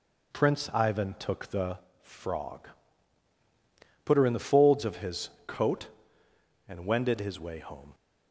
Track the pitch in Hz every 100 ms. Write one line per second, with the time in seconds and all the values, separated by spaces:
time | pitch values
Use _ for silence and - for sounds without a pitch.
0 | _ _ _ - 143 143 - 113 110 104
1 | 98 95 - 95 - 101 92 90 _ _
2 | - - 95 82 71 - - - _ _
3 | _ _ _ _ _ _ _ _ - _
4 | - 143 127 117 - 139 147 139 113 -
5 | 95 85 - - - - 113 190 - -
6 | _ _ _ _ _ _ - 87 90 117
7 | 123 107 101 85 82 82 - 71 71 71
8 | _ _ _